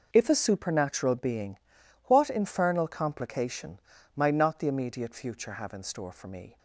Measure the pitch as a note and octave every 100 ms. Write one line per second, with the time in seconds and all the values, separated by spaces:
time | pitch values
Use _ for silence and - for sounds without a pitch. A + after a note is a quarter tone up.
0 | _ A3 A3+ D4 - G3 - D#3 C#3+ -
1 | C3 B2+ C3 A2+ G2+ F#2+ _ _ - _
2 | _ C4 D4 G#3+ G3+ - F3 F3 D#3+ -
3 | D3+ - B2 - B2 - D3 G2 _ -
4 | _ - D3 D3+ D#3 D#3 D3+ C3+ B2 B2
5 | A2+ - B2+ A2 - G2+ G#2 G2 F#2 -
6 | F#2 - F#2+ F#2 G2 _